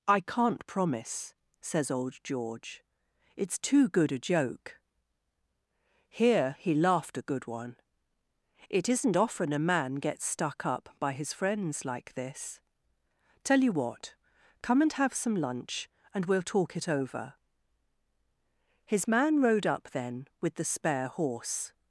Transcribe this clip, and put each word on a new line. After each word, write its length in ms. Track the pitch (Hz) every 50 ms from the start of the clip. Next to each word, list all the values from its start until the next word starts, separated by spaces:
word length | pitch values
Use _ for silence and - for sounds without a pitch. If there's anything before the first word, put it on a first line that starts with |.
| _
'I 140 | - 202 196
can't 440 | 180 - - 240 240 240 196 - -
promise,' 680 | - - 196 185 170 131 113 - - - - - - _ _ _ _ _ _
says 300 | - - - 165 139 -
old 280 | 135 127 127 131 - - _
George; 600 | - 139 127 117 113 113 117 - - - - _ _ _ _ _ _ _ _ _ _ _
'it's 220 | - 202 180 - -
too 280 | - - 277 285 277
good 240 | 190 - 185 156 143
a 80 | 143 127
joke.' 600 | - - 175 165 139 120 - - _ - - _ _ _ _ _ _ _ _ _ _ _ _ _ _ _ _ _ _ _ _ _ _ _ _ _ _ _
Here 460 | - - 226 240 233 175 131 131 139 -
he 140 | - 185 156
laughed 440 | 151 170 185 180 160 - - - 131
a 100 | - -
good 160 | 143 127 -
one. 320 | - 113 117 117 123 120 _ _ _ _ _ _ _ _ _ _ _ _ _ _ _ _ _ -
'It 220 | _ - 190 175 -
isn't 260 | 254 247 - 240 170
often 380 | 175 214 - - - 185 147 147
a 60 | 147
man 360 | 156 175 180 170 135 131 135
gets 300 | 139 - 151 - - -
stuck 400 | - - - 175 147 - - -
up 240 | 156 127 127 _ - _ _
by 140 | 151 139 135
his 200 | 131 151 - -
friends 520 | - 190 190 214 214 196 160 147 - -
like 280 | 139 123 - - - -
this. 480 | 131 127 131 143 - - - - - _ _ _ _ _ _ _ _ _ _ _ _ _ _ _ _ _
Tell 180 | - 269 269
you 100 | 262 247
what; 440 | 185 147 123 117 110 - - - - _ _ _ _ _ _ _ _ _ -
come 180 | - 247 269
and 100 | 320 311 -
have 200 | - 277 262 -
some 220 | - - 240 220
lunch, 520 | 185 147 123 123 123 - - - - - _ _ _ _ _ -
and 100 | 202 175
we'll 160 | 180 190 190
talk 340 | 175 - - 202 175 - -
it 140 | 175 - 180
over.' 460 | 156 139 135 123 - 120 113 135 - _ _ _ _ _ _ _ _ _ _ _ _ _ _ _ _ _ _ _ _ _ _ _ _ _ _ _ _ _ _
His 240 | - 220 196 -
man 320 | - 226 233 277 311 311 294
rode 280 | 269 233 220 214 185
up 240 | 180 143 - _ -
then 360 | - 139 123 123 120 123 139 _ _ _
with 140 | - 170 _
the 100 | - 160
spare 440 | - - - - 165 143 131 131 131
horse. 640 | - - 170 135 120 117 - - - - - - _ _ _ _